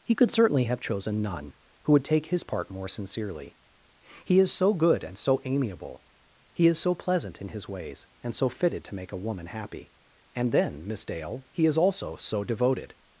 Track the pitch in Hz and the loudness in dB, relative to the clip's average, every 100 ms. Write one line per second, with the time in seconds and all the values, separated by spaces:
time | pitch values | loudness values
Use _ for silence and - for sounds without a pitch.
0 | - 226 240 - 226 139 117 123 - 101 | 0 4 4 6 4 4 2 -2 -2 -2
1 | 107 107 104 85 73 - _ _ - 147 | 0 -2 -2 -4 -8 -16 _ _ 4 4
2 | - 156 - 180 - 101 87 95 95 - | 6 0 2 -2 -2 -4 -4 -6 -6 -6
3 | 98 - 104 80 69 _ _ _ _ _ | -6 -6 -6 -8 -12 _ _ _ _ _
4 | - - - 185 190 - 190 185 170 117 | -20 -20 2 4 4 4 2 4 4 2
5 | 80 92 - 135 131 139 120 87 73 64 | 0 -4 0 0 0 0 -2 -4 -12 -14
6 | _ _ _ _ _ - 165 165 180 175 | _ _ _ _ _ 4 4 4 0 -2
7 | - 180 107 - 98 104 - 95 78 69 | 0 0 -2 -8 -8 -8 -6 -8 -8 -10
8 | - _ 123 - 127 - 175 87 - 98 | -14 _ -6 0 0 0 -2 -2 -8 -10
9 | 92 92 107 95 85 110 101 80 65 _ | -8 -6 -4 -6 -6 -8 -8 -10 -14 _
10 | _ _ _ - 120 139 175 73 87 101 | _ _ _ -4 2 2 0 -4 -6 -6
11 | - 82 78 123 - - 160 151 185 - | -6 -6 -6 -10 -8 0 2 4 2 0
12 | 80 80 - 104 101 110 127 127 67 - | -8 -6 -4 -2 -2 0 2 0 -6 -18
13 | _ _ | _ _